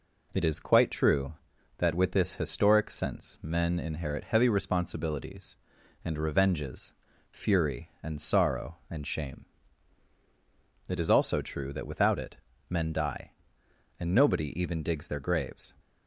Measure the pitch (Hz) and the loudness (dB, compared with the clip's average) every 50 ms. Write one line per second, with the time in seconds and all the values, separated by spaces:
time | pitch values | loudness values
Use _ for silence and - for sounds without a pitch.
0 | _ _ _ _ _ _ - 98 82 80 78 - - - - 117 127 123 - - | _ _ _ _ _ _ -4 0 0 0 -2 -2 0 4 4 4 4 4 0 2
1 | 139 110 82 69 67 69 73 - _ _ _ _ _ _ _ - 87 85 76 87 | 4 4 4 2 0 -4 -8 -14 _ _ _ _ _ _ _ 0 0 0 2 2
2 | 92 87 - 98 90 - - - 82 - - - 101 104 107 107 107 - - - | 0 2 4 2 2 2 -2 -4 -4 -4 0 2 4 4 4 4 2 0 -2 -2
3 | 87 71 - - - - - _ - 80 82 85 85 87 87 85 69 80 78 80 | -2 -2 -4 -8 -12 -14 -14 _ -6 -2 0 2 2 2 0 0 -2 -4 -4 -4
4 | 85 76 73 - - - - 113 123 123 107 98 - - 95 90 87 - - 82 | -2 -2 -2 -4 -4 0 2 2 2 4 2 0 0 0 0 0 0 -2 -4 -4
5 | 82 78 76 71 67 67 - - - - - _ _ _ _ _ _ _ _ _ | -2 -2 -2 -4 -6 -8 -12 -12 -14 -16 -18 _ _ _ _ _ _ _ _ _
6 | - 85 80 76 78 78 76 92 95 98 90 73 73 65 64 - - - _ _ | -6 -4 -2 0 -2 2 2 4 4 4 2 0 -2 -6 -6 -10 -12 -14 _ _
7 | _ _ _ _ _ _ _ - - 113 101 90 80 73 64 60 - _ _ _ | _ _ _ _ _ _ _ -6 0 2 4 4 4 2 -2 -4 -10 _ _ _
8 | - 80 78 76 - - - 98 87 78 65 60 55 62 80 _ _ _ 92 76 | -8 -6 -4 -2 -2 2 2 4 2 2 0 -2 -6 -8 -12 _ _ _ -8 -6
9 | 71 - - - 76 67 - - - _ _ _ _ _ _ _ _ _ _ _ | -6 -6 -4 -4 -4 -6 -8 -12 -18 _ _ _ _ _ _ _ _ _ _ _
10 | _ _ _ _ _ _ _ _ _ _ _ _ _ _ _ _ _ - 92 78 | _ _ _ _ _ _ _ _ _ _ _ _ _ _ _ _ _ -4 -2 -2
11 | 85 82 107 127 143 - - 76 71 - - 71 67 69 73 73 57 67 78 - | 2 4 4 4 4 2 -2 -2 -2 -4 -6 -6 -6 -4 -6 -6 -6 -6 0 2
12 | 101 107 104 78 64 - - - _ _ _ _ _ _ 90 85 82 80 78 78 | 2 2 2 0 -4 -10 -12 -20 _ _ _ _ _ _ -2 -2 0 0 0 0
13 | 76 71 58 - - - _ _ _ _ _ _ _ _ _ _ _ _ _ _ | -2 -2 -4 -8 -14 -16 _ _ _ _ _ _ _ _ _ _ _ _ _ _
14 | 87 85 90 113 147 127 95 76 80 71 - 85 90 76 85 80 73 85 82 76 | -2 2 4 4 4 4 2 0 -2 -4 -2 -2 -2 -2 -2 -2 -2 -2 -2 -2
15 | - - - 71 71 90 87 80 69 65 - - - - _ _ _ _ _ _ | -4 -6 -6 -6 -2 0 0 0 0 -4 -8 -14 -16 -16 _ _ _ _ _ _
16 | _ | _